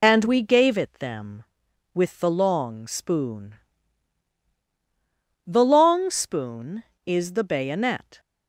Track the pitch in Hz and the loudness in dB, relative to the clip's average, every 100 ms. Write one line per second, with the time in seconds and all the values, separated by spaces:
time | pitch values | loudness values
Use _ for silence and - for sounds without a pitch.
0 | 214 220 220 254 220 247 262 208 143 _ | 6 4 2 0 2 4 4 0 -6 _
1 | 131 110 104 104 - _ _ _ _ 175 | -10 -10 -12 -16 -20 _ _ _ _ -2
2 | 180 - 175 170 190 170 123 110 113 - | -2 0 -2 0 0 0 -4 -10 -12 -10
3 | - 165 127 107 101 107 _ _ _ _ | -4 -2 -2 -8 -14 -20 _ _ _ _
4 | _ _ _ _ _ _ _ _ _ _ | _ _ _ _ _ _ _ _ _ _
5 | _ _ _ _ - 208 254 294 330 349 | _ _ _ _ -2 2 4 6 6 4
6 | 381 - - 165 123 117 123 214 _ _ | -2 -6 -4 -6 -6 -10 -10 -12 _ _
7 | - 175 175 185 202 143 135 165 247 196 | -4 -2 -2 -6 -2 -4 -2 -2 -4 -4
8 | _ - _ _ | _ -20 _ _